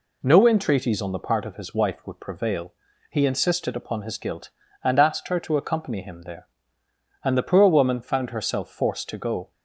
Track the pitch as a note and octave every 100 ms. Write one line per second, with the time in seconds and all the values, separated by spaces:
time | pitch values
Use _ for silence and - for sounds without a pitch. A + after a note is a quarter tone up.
0 | _ _ C3 E3 A#3 A3 - C#3 B2 G2+
1 | G2+ F#2+ - A2 A2 - F#2 A2 G#2 -
2 | - - - F2+ A2 F2+ E2+ _ _ _
3 | _ C#3+ C#3 C3 - E3+ - A#2+ - A2
4 | G2+ - G2+ E2+ - _ _ _ C3+ C3
5 | D3+ - - F3+ - D3+ - D#3+ D#3 G#2
6 | F#2 E2+ F2 E2+ _ _ _ _ _ _
7 | _ _ C3+ C3 - F#3 G3+ D#3 B2+ B2
8 | - C3 B2 A2+ - A2 F#2 - A#2 G2
9 | - G#2 A#2+ G#2 F2+ _